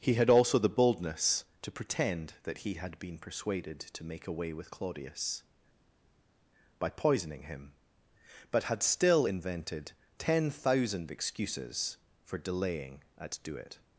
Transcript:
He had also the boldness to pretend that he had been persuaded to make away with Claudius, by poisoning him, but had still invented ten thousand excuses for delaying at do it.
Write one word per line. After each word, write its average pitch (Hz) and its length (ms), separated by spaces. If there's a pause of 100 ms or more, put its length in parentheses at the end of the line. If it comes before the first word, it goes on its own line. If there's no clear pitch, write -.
He 123 140
had 117 160
also 120 260
the 107 100
boldness 98 760 (160)
to - 80
pretend 87 720
that - 180
he 101 140
had 85 240
been 87 220
persuaded 90 600
to - 240
make 82 220
away 82 260
with 80 200
Claudius, 73 720 (1400)
by 85 80
poisoning 85 540
him, 71 340 (760)
but 113 140
had 110 180
still 170 420
invented 87 720 (260)
ten 160 320
thousand 107 600
excuses - 880 (260)
for - 140
delaying 80 680 (140)
at - 260
do 76 140
it. - 220 (200)